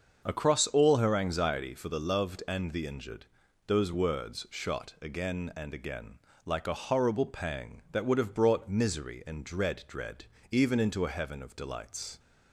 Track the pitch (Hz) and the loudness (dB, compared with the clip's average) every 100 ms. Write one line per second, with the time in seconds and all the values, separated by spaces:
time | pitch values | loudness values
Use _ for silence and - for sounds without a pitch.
0 | _ _ - - 151 151 - 147 151 135 | _ _ -6 2 4 4 4 8 8 8
1 | 110 104 92 85 82 69 67 62 82 78 | 6 4 2 2 2 0 -4 -8 -4 -2
2 | 80 98 95 95 - 92 90 82 73 69 | 2 2 0 -4 -6 -4 -2 -4 -6 -8
3 | - 53 - _ _ _ - 104 95 87 | -10 -14 -16 _ _ _ 2 2 4 2
4 | 90 71 57 - - - - 69 - - | 2 0 -4 -12 -12 -8 -4 -4 -6 -14
5 | 78 80 92 90 87 - 76 69 71 64 | -10 -4 -4 -4 -6 -8 -10 -10 -8 -10
6 | 55 55 _ - - 80 - 80 - 131 | -12 -20 _ -16 -4 -4 -2 -8 0 2
7 | 123 110 135 - 85 71 58 - - 110 | 2 2 -2 -4 -6 -6 -10 -16 -6 -4
8 | 117 127 110 113 113 110 - 101 117 80 | 2 2 2 4 4 4 0 2 2 0
9 | 62 62 - 78 - 87 92 73 - 69 | -8 -10 -10 -10 -6 0 0 -2 -8 -10
10 | 57 - - - - 120 135 123 107 95 | -10 -12 -20 -20 -2 2 4 4 2 2
11 | 85 78 73 71 64 - 67 60 55 - | -2 -2 -6 -6 -12 -10 -8 -8 -10 -12
12 | - - _ _ _ | -12 -14 _ _ _